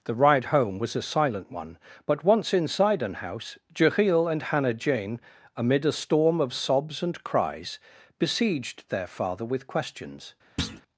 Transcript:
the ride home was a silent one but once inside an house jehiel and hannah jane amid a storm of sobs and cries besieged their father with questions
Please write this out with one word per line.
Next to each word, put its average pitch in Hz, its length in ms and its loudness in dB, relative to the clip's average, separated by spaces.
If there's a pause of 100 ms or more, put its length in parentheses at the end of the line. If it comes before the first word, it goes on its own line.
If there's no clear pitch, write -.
the 117 100 -2
ride 139 300 6
home 107 340 2
was 113 160 -4
a 135 60 -2
silent 123 500 -2
one 85 260 -10 (280)
but 147 180 0
once 202 300 4
inside 190 480 2
an 98 140 -4
house 101 420 -10 (160)
jehiel 170 540 4
and 156 140 -2
hannah 135 320 0
jane 117 460 -2 (360)
amid 131 300 2
a 147 60 2
storm 160 500 2
of 135 120 0
sobs 143 500 -2
and 175 200 -6
cries 80 540 -2 (400)
besieged 165 720 -2
their 92 180 -4
father 98 380 -4
with 127 220 -6
questions - 680 -8 (640)